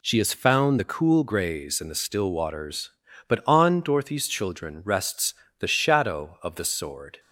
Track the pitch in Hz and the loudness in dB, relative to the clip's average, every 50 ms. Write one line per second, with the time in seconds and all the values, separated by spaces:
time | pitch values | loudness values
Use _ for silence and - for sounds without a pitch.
0 | - - - 110 101 - - - - 127 131 135 139 143 139 117 95 - - - | -2 0 2 2 2 0 -4 2 4 4 6 6 4 4 2 2 0 -2 -2 0
1 | 160 160 165 160 147 110 107 101 90 85 82 76 69 71 - - 82 80 78 - | 2 4 4 4 2 2 0 0 0 0 -4 -6 -6 -6 -8 -8 -6 -6 -6 -6
2 | - - - 104 101 95 87 82 82 78 78 76 76 76 76 - - - _ _ | -6 -4 -2 -2 -2 0 0 -2 -2 -4 -4 -8 -10 -8 -8 -10 -12 -12 _ _
3 | _ _ - - _ _ 123 - - - 151 156 165 175 180 175 160 - 143 143 | _ _ -20 -20 _ _ -2 0 4 4 6 6 6 4 2 0 0 0 0 0
4 | 139 - 147 143 - - - - 104 95 85 - 85 78 76 80 92 101 101 95 | -2 -4 -6 -6 -4 -6 -4 -4 -4 -4 -4 -6 -10 -12 -12 -10 -2 0 0 0
5 | - - - - - - - _ _ _ _ _ - 127 - - - - 151 151 | 0 -4 -4 -4 -4 -4 -4 _ _ _ _ _ -4 -2 0 0 4 4 4 4
6 | 139 110 82 73 76 80 85 _ - 87 80 - 85 - - - 85 76 67 67 | 4 0 -4 -6 -8 -10 -14 _ -8 -8 -6 -4 -6 -4 -4 -4 -6 -8 -10 -12
7 | 69 71 - - _ _ | -14 -16 -18 -20 _ _